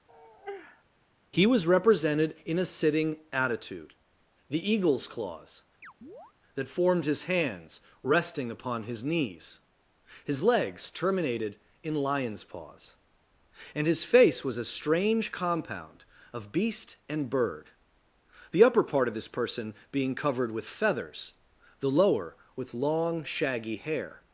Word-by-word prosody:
He 180 +5 +6
was 235 -8 +4
represented 160 -5 +4
in 165 +2 -2
a 185 - +1
sitting 155 -1 +3 0.2
attitude, 130 -4 -3 0.5
the 165 +9 -1
eagle's 175 - +2
claws, - - -10 0.9
that 135 -1 -5
formed 175 +3 +1
his 150 -2 0
hands, 135 - -2 0.2
resting 170 -7 +1
upon 115 0 -7
his 120 -2 -6
knees; 140 - -3 0.7
his 145 -1 0
legs 235 +2 +2
terminated 120 - -2 0.2
in 155 -1 -5
lion's 140 -7 -2
paws; - - -15 0.8
and 150 0 -1
his 165 -1 +5
face - - +6
was 130 -4 -4
a 120 - -4
strange 185 - +2
compound 155 - -5 0.3
of 110 -4 -10
beast 215 - +1
and 150 -3 -4
bird 130 0 -2 0.8
the - - +8
upper 245 -1 +5
part 130 -5 0
of 110 - -11
his 110 - -4
person 115 -2 -3 0.2
being 130 -2 -2
covered 130 -5 -2
with 110 0 -6
feathers, - - -2 0.5
the 135 -1 0
lower 195 +8 +2 0.2
with 130 -2 -9
long, 160 +4 -2
shaggy 120 -7 -1
hair. 155 +10 -7
150 Hz, 125 wpm, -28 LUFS, 120-170 Hz, 0.9 s, the